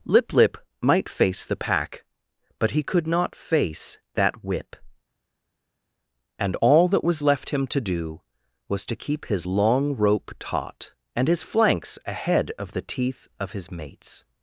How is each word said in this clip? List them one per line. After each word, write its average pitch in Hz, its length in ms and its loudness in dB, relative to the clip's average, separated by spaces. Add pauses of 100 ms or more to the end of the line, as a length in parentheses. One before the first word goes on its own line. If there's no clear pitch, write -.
Lip 202 280 2
lip 120 240 6 (240)
might 151 260 2
face - 380 0
the 101 100 -4
pack, 82 480 -4 (540)
but 107 140 0
he 143 100 -2
could 165 240 -2
not 170 300 -2
face - 640 -2 (160)
that 101 280 0
whip, 95 320 -6 (1600)
and 98 200 -2
all 151 320 6
that 175 160 2
was 156 180 0
left 143 300 2
him 139 160 0
to 131 160 -2
do 85 400 -4 (440)
was 101 200 -2
to 117 100 -4
keep - 300 -6
his 92 200 -2
long 113 520 2
rope 104 440 2
taut - 540 -6 (220)
and 127 120 0
his 170 140 2
flanks 185 640 0
ahead 110 540 -2
of 95 140 -8
the - 80 -2
teeth - 460 -6 (120)
of 95 140 -6
his 95 180 -6
mates. - 520 -10 (180)